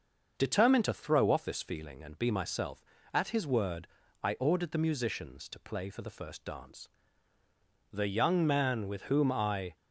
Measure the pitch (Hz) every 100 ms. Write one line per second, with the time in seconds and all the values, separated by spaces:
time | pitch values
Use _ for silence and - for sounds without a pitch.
0 | _ _ _ _ 135 - 240 262 196 104
1 | - 151 104 151 - - - 82 76 67
2 | 76 78 120 101 90 - 82 67 _ _
3 | - 143 190 226 156 123 98 85 - _
4 | _ _ 101 107 135 175 170 156 160 143
5 | 117 - 73 64 - - - 101 95 -
6 | 98 - 78 80 - 71 67 - - _
7 | _ _ _ _ _ _ _ _ _ 101
8 | 104 98 143 180 160 143 135 120 98 101
9 | - 143 139 127 107 101 92 - _